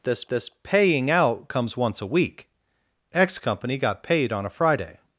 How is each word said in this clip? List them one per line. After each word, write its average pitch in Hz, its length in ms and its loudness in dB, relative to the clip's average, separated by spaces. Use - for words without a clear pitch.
This 123 240 -2
this 123 220 -4
''paying 165 600 2
out" 135 380 2
comes 120 280 -4
once 117 240 -2
a 101 60 -6
week. 143 420 -2
X 185 240 2
Company 123 400 -4
got 113 240 -2
paid 143 320 0
on 101 100 -4
a 101 60 -6
Friday. 143 480 -2